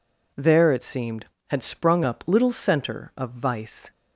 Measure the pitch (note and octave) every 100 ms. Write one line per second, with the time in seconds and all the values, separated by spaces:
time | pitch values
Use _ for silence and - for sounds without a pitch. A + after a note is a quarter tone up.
0 | _ _ _ - D3 D#3+ E3 B2+ - C3
1 | A#2 A2+ - _ _ C#3 - - E3 F3
2 | C#3 - - G#3 B3+ A#3 - D3+ - A2
3 | A2+ - B2 B2 C3 A2+ A2+ - - _
4 | _